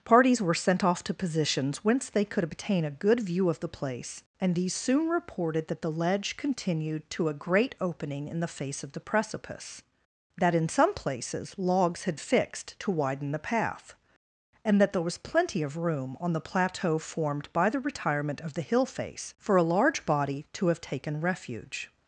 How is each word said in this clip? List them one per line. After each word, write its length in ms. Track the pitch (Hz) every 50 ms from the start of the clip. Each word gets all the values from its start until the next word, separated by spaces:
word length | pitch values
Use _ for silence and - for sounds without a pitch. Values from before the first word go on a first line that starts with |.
| _
Parties 380 | - 233 240 254 262 247 -
were 140 | 208 170 165
sent 280 | - - 196 185 190 202
off 200 | 180 175 - -
to 100 | - 170
positions 720 | - 196 170 156 160 151 - - 156 131 139 147 - -
whence 240 | 214 240 269 - -
they 160 | - 208 208
could 180 | - - 214 170
obtain 400 | 151 - - - - 202 175 156
a 80 | 151
good 280 | 143 139 - 202 226 240
view 300 | 220 180 170 180 196 175
of 100 | 156 -
the 100 | - 160
place, 540 | - - 151 135 127 117 - - - - _ _ _ _
and 160 | 190 185 175
these 180 | 170 180 185 -
soon 340 | - - - 254 294 320
reported 600 | 320 339 349 339 - - - 170 160 156 160 156
that 160 | - 165 - -
the 80 | 165
ledge 460 | 156 160 170 175 196 202 196 - -
continued 720 | - - 294 262 - - 196 170 156 156 156 156 156 - _
to 180 | - - 175 156
a 60 | 147
great 400 | 143 - 170 180 202 247 269 - _
opening 480 | 190 180 165 _ 160 147 139 143 147
in 120 | - - 165
the 80 | 170
face 360 | 160 - - 143 135 139 - -
of 100 | 139 -
the 60 | 139
precipice; 840 | - - - 214 190 - - - - - - - - - - - _ _ _ _ _ _ _ _ _ _ _
that 180 | - 190 175 170
in 120 | 165 160
some 280 | 156 - - 294 381 403
places 580 | - - 147 135 113 - - - 123 95 - -
logs 500 | - 185 180 180 190 185 170 175 - -
had 120 | 185 156
fixed 640 | 139 - - 262 208 - - - - - - - _
to 100 | - -
widen 420 | 185 156 143 131 139 139 143 143
the 60 | 147 151
path; 560 | - - 233 226 175 107 - - - - - _ _ _ _ _ _ _ _ _ _ _ _ _ _
and 160 | 220 208 196
that 140 | 202 190 -
there 80 | 190
was 160 | 165 175 - -
plenty 440 | - - - 330 359 339 - 180
of 140 | 151 139 143
room, 400 | 165 165 170 160 139 131 131 135 -
on 140 | 175 175
the 80 | 165 160
plateau 580 | - - - 190 185 185 - - - 175 156 156
formed 540 | - - - 175 160 147 143 147 139 -
by 160 | _ 170 175 214
the 120 | 240 277
retirement 600 | 247 285 - - - 165 147 147 147 151 143 -
of 140 | 156 160 -
the 80 | 175
hill 240 | 139 - 226 247 262
face, 480 | - - - 113 80 - - - - - _
for 180 | - - 202
a 60 | 180
large 440 | 170 165 170 196 247 311 311 - -
body 400 | - 151 143 143 135 139 139 151 _ -
to 140 | - 196 170
have 120 | 165 -
taken 400 | - - 156 131 - 156 147 151
refuge. 680 | 160 180 185 - - - 120 104 - - - - - - _ _ _